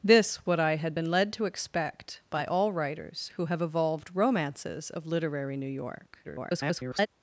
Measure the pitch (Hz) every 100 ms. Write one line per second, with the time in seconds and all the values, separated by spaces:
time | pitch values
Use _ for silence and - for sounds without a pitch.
0 | 202 226 208 - - 170 156 156 165 160
1 | 165 180 208 208 202 - - 175 151 -
2 | - - _ 156 139 175 208 175 143 160
3 | - - - - 165 170 170 165 160 156
4 | - 180 233 226 143 143 - 107 - -
5 | 156 165 156 143 139 139 135 135 135 -
6 | - - - 127 - 175 143 175 127 127
7 | 208 _